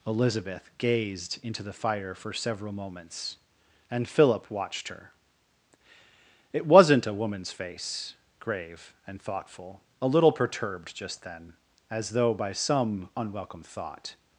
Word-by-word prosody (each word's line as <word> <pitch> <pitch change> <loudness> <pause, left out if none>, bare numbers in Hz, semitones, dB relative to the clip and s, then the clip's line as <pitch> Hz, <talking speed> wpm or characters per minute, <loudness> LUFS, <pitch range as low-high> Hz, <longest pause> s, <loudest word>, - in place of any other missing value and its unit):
Elizabeth 110 -5 -1
gazed 105 -7 -1
into 110 -2 -6
the 100 -1 -10
fire 100 -4 -3
for 105 +4 -10
several 105 -3 -4
moments, 90 -4 -9 0.5
and 120 -1 -3
Philip 125 -10 +5
watched - - -5
her. - - -14 1.4
It - - -3
wasn't 150 - +10
a 105 - -3
woman's 100 -4 -5
face, 90 -2 -7 0.3
grave 80 -2 -8
and 95 0 -13
thoughtful, 95 0 -10 0.2
a 130 - 0
little 155 +3 +7
perturbed 115 - -4
just - - -8
then, 85 -1 -14 0.4
as 110 -1 -4
though 120 0 +3
by 100 -2 -4
some 105 -6 0
unwelcome 100 -7 -7
thought. - - -11
105 Hz, 130 wpm, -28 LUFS, 95-120 Hz, 1.4 s, wasn't